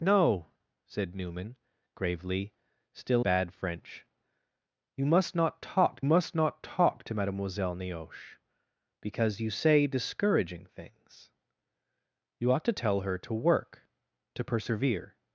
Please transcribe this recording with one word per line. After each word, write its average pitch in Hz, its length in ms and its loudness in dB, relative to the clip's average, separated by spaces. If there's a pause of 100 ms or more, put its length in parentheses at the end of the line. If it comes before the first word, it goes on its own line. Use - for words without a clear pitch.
"No," 165 440 4 (400)
said 92 260 -4
Newman, 92 440 -6 (360)
gravely, 92 600 -2 (380)
still 120 320 0
bad 92 340 2
French, - 540 -8 (880)
"you 135 80 -2
must 165 300 2
not 165 260 0
talk - 420 0
must 160 320 2
not 160 280 -2
talk - 420 0
to - 100 -8
Mademoiselle 98 640 -2
Nioche, 87 640 -10 (640)
because 107 400 -2
you 110 100 -2
say 151 340 4
discouraging 123 800 -2
things. - 680 -20 (1040)
You 123 140 2
ought 151 100 0
to 226 100 0
tell 101 280 0
her 92 180 -2
to - 140 -6
work, 131 560 -2 (460)
to - 100 -4
persevere." 113 720 -2 (180)